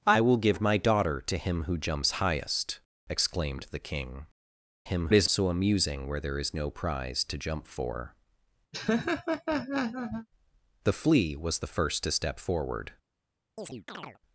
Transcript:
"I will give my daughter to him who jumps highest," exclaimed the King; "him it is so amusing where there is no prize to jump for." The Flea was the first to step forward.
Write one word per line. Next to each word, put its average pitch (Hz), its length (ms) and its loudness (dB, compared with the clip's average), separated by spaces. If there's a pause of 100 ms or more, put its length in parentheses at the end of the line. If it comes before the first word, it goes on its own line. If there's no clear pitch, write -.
"I 107 140 6
will 120 180 6
give 104 220 4
my 107 180 4
daughter 92 440 4
to - 160 -4
him 85 280 0
who 87 120 0
jumps 76 420 -2
highest," - 600 -2 (280)
exclaimed 73 640 -2
the 73 100 -6
King; 67 460 -6 (580)
"him 85 280 -2
it 78 60 6
is 101 160 8
so 98 200 2
amusing 87 600 2
where 73 120 -2
there 71 180 -4
is 71 160 -4
no 76 160 -2
prize 65 540 -4
to - 140 -6
jump 78 280 -6
for." 62 480 -6 (2750)
The 101 80 4
Flea 98 440 4
was 80 240 -4
the - 120 -8
first - 320 -2
to 78 80 0
step - 260 -2
forward. 65 540 -4 (1400)